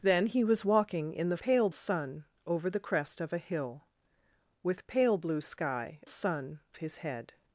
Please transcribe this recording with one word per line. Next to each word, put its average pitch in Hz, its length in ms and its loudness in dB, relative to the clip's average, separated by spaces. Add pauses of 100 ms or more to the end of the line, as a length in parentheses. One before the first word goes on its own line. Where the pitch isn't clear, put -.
Then 190 260 4
he 240 160 2
was 220 220 2
walking 190 480 2
in 170 160 0
the 175 100 0
pale 240 320 4
sun 151 540 -4 (200)
over 170 240 -2
the 196 100 -2
crest 160 420 -2
of 160 120 -4
a 170 40 -2
hill 143 480 -6 (760)
with 180 240 -2
pale 247 300 4
blue 160 240 -2
sky 139 640 -6
sun 151 540 -4 (160)
his 160 200 -8
head. 123 360 -8 (220)